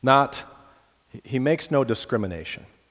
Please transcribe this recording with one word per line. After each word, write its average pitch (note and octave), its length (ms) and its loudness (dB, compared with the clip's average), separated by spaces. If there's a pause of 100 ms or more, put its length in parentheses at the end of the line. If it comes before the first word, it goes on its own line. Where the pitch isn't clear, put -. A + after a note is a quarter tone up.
Not C#3 400 4 (800)
he, C3 160 -4
makes D3 320 0
no C#3+ 120 4
discrimination. G#2 800 -4 (240)